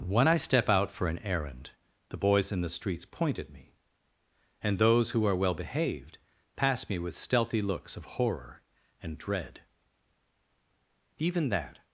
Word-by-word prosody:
When 110 - +4
I 165 +1 +6
step 125 -8 +3
out 100 -1 +4
for 90 - -3
an 85 +1 -3
errand, 75 - -5 0.4
the - - -8
boys 100 0 +3
in 90 -3 -1
the 85 - -2
streets 85 0 -3
point - - -2
at - - -8
me; - - -22 0.9
and 100 -2 0
those 115 +2 +5
who 115 -3 +2
are 100 -2 +3
well 95 -1 +2
behaved, - - -4 0.4
pass 135 -2 +1
me 100 - -2
with 85 -1 -5
stealthy 115 -2 +1
looks 100 -3 -3
of - - -13
horror - - -2 0.4
and 80 -1 -8
dread. 100 +1 -5 1.6
Even 165 -3 0
that 95 -7 -3
100 Hz, 160 wpm, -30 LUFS, 90-115 Hz, 1.6 s, I